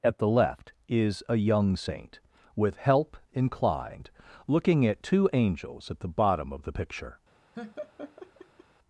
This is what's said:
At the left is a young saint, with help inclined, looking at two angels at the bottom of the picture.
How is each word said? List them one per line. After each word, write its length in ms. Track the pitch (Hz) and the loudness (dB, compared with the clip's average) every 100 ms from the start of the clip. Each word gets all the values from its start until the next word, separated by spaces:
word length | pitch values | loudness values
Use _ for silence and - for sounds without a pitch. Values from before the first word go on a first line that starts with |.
At 140 | 120 - | -2 0
the 120 | 104 | 2
left 440 | 117 76 - - _ - | 4 2 -2 -18 _ -4
is 340 | 117 107 95 - | 0 0 -2 -2
a 60 | |
young 400 | 117 104 107 101 | 0 2 2 2
saint, 440 | 92 - 90 - - _ _ _ | 0 -4 -10 -12 -20 _ _ _
with 220 | - 104 - | -2 -2 0
help 400 | 139 139 156 - _ | 2 2 2 -12 _
inclined, 760 | 131 127 - 117 71 62 - - - - - - | -2 -2 0 0 0 -8 -14 -20 -20 -20 -16 -2
looking 380 | 156 - 160 | 0 4 4
at 180 | 117 101 | 4 2
two 260 | - 190 196 | 0 2 4
angels 560 | 131 107 85 - 62 - | 2 2 0 -8 -14 -12
at 100 | 98 | -10
the 80 | 90 | -6
bottom 460 | 82 104 87 69 | 0 2 2 -4
of 80 | 69 | -8
the 100 | 69 | -10
picture. 500 | - - - - - _ _ _ 226 226 - 294 - 294 - - _ 381 _ - _ | -8 -8 -10 -14 -18 _ _ _ -16 -14 -14 -16 -14 -18 -16 -20 _ -20 _ -20 _